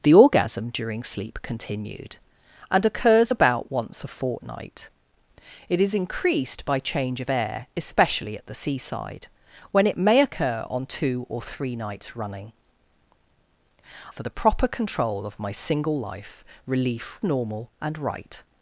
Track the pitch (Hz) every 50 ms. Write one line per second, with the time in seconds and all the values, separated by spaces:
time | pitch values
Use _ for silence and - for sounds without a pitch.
0 | - 147 156 190 254 285 - 127 - 110 - - 110 120 - - 117 113 107 113
1 | 120 - - 104 98 110 _ - - - 113 107 - - 104 107 104 104 - -
2 | - - - - _ _ _ _ _ _ - - - _ - 196 190 220 - -
3 | - 240 220 220 233 - 247 - 151 127 123 117 - - 135 127 110 - - -
4 | - - - - 135 127 117 - - 120 117 - - - _ - - - _ _
5 | _ _ _ _ _ _ _ - _ - - - - _ 180 175 196 202 214 202
6 | 180 - - - - 359 285 156 131 - - - - - 139 135 - - - 151
7 | 131 127 127 123 127 - 135 123 113 104 110 110 120 _ _ 175 - - - -
8 | 185 - - - 110 107 107 - _ - 120 - - 151 139 131 - - 120 110
9 | 107 101 101 98 - - _ _ _ _ - - - - - 196 202 214 - 170
10 | 180 208 226 262 285 - - - 165 127 117 113 - - - 127 131 - - -
11 | 151 135 127 123 123 - - 120 - - - - 143 131 120 117 110 104 104 104
12 | - - - 120 107 101 101 98 101 110 _ _ _ _ _ _ _ _ _ _
13 | _ _ _ _ _ _ _ _ _ _ _ _ _ _ _ _ _ - - -
14 | - - - - 110 - - - - 220 - - - 240 - - 226 202 - -
15 | 127 113 104 101 98 - - - 107 101 101 - - - 156 147 147 156 151 143
16 | 113 98 95 92 101 - - - _ - - - _ 127 131 131 127 123 120 113
17 | - - - - - 185 147 131 120 107 107 107 117 - _ _ 156 156 156 156
18 | 147 113 95 - - _ - - - _ _ _